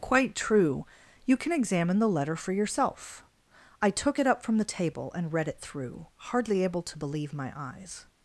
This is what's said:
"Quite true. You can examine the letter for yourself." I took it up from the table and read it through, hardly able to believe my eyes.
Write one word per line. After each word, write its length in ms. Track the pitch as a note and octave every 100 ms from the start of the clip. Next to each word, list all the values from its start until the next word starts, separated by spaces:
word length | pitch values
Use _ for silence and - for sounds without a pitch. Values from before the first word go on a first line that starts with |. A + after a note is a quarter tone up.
"Quite 340 | - C4 A#3+
true. 500 | - - G#3+ E3 C#3 - - - _
You 120 | - C4
can 140 | D4+
examine 480 | E4+ G#3+ F3+ E3+ G3
the 100 | A3
letter 260 | E3 C#3
for 160 | E3 -
yourself." 720 | F#3+ G#3 - C4 - - - - _ _ - - _
I 100 | G#3
took 300 | - C#4+ C#4
it 80 | C4
up 180 | A3
from 140 | - A3
the 60 |
table 480 | G#3 - F3+ - C3
and 180 | F3 E3+
read 160 | D#3+ D#3
it 120 | -
through, 460 | - D3 B2+ - E3 _
hardly 480 | - A#3+ A3+ G3
able 180 | F#3 F3
to 140 | - D3+
believe 360 | D3 D3+ D3
my 180 | D3 C3 C#3+
eyes. 500 | C3+ D#3+ F#3+ - - _